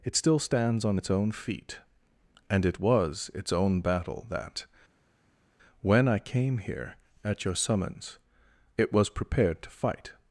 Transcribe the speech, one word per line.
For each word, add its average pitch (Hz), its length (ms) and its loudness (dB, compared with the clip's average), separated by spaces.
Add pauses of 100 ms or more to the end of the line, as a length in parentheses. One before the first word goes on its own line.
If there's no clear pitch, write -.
It - 120 -6
still 156 240 4
stands 117 440 0
on 104 140 2
its 95 160 -2
own 101 220 2
feet, - 480 -10 (680)
and 95 160 4
it 87 140 2
was 95 560 0
its - 160 -8
own 92 300 2
battle 87 480 -4
that, - 360 -8 (1160)
when 117 260 4
I 110 100 2
came 127 420 -2
here - 360 -10 (280)
at 104 200 -4
your 92 120 -2
summons, - 600 -4 (600)
it - 160 0
was 104 160 4
prepared - 540 0
to - 60 -18
fight. - 440 -6 (160)